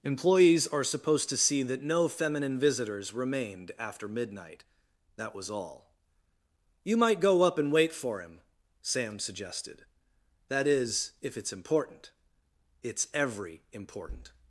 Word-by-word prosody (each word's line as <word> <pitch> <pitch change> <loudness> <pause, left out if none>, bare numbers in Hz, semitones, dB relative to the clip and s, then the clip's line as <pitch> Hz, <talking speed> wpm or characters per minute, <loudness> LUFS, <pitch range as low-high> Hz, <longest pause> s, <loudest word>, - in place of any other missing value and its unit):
Employees 165 +3 +6
are 145 -2 -1
supposed 150 +2 0
to 135 - -2
see 140 +2 +5
that 130 +1 -5
no 165 +3 +2
feminine 145 -5 -3
visitors 110 -8 -1
remained 125 -7 -5
after 105 -2 -9
midnight, 100 -6 -9 0.5
that 110 +2 -9
was 95 +1 -9
all. 105 -1 -11 0.9
"You 220 +4 +1
might 230 -3 +4
go 190 -2 +5
up 175 -3 +3
and 145 -1 +1
wait 160 +1 +4
for 160 -11 -6
him," 85 0 -19 0.4
Sam 110 -5 -3
suggested. 100 -3 -8 0.6
"That 135 +1 0
is, 130 -7 +1
if - - -8
it's - - -5
important." - - -3 0.7
"It's - - -2
every 110 - -3
important." 65 -10 -14
130 Hz, 135 wpm, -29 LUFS, 105-150 Hz, 0.9 s, Employees